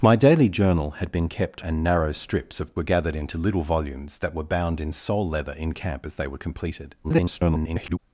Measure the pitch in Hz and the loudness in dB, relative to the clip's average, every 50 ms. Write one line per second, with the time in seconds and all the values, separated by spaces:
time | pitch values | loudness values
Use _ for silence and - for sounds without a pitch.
0 | - 110 117 110 135 139 165 160 135 101 - - 98 95 90 82 73 76 73 - | 8 8 8 8 8 6 8 8 6 4 4 4 4 4 4 2 0 -2 -4 -6
1 | - 82 - 85 85 80 - - 78 - - - - 85 80 80 80 87 87 85 | -6 -4 -2 -2 -2 -2 0 -2 -4 -4 -4 -10 -6 -4 -2 0 2 2 2 2
2 | 80 76 73 - - - - 92 - - - - 80 - _ 95 82 82 90 87 | 2 0 -2 -4 -4 -2 -2 -4 -2 -4 -8 -8 -8 -6 _ -6 0 2 0 2
3 | 78 82 76 76 76 - - 85 82 104 107 90 76 76 82 80 78 69 65 67 | 2 0 -2 -4 -6 -6 -6 -2 -2 0 0 0 0 0 0 0 0 -4 -6 -10
4 | 71 76 - - - 82 80 80 78 76 90 87 87 85 82 78 76 78 78 - | -12 -12 -8 -6 -6 -6 -4 -6 -4 -2 -2 0 0 0 -2 -2 -4 -4 -4 -4
5 | - - 104 104 101 85 78 76 73 - 69 78 80 82 80 - - 90 73 65 | -2 0 0 0 0 0 -2 -4 -4 -6 -8 -4 -4 -4 -4 -4 -6 -6 -6 -6
6 | - 78 - - 71 69 67 69 - 85 80 - - 85 80 - 73 69 - _ | -8 -10 -6 -6 -6 -6 -6 -8 -8 -8 -6 -6 -6 -6 -6 -8 -14 -18 -18 _
7 | _ 78 80 - 87 87 - - 90 85 78 78 78 80 82 - - - 87 - | _ 2 2 2 2 2 0 0 2 2 2 2 0 -2 -4 -6 -4 -4 -6 -6
8 | _ _ | _ _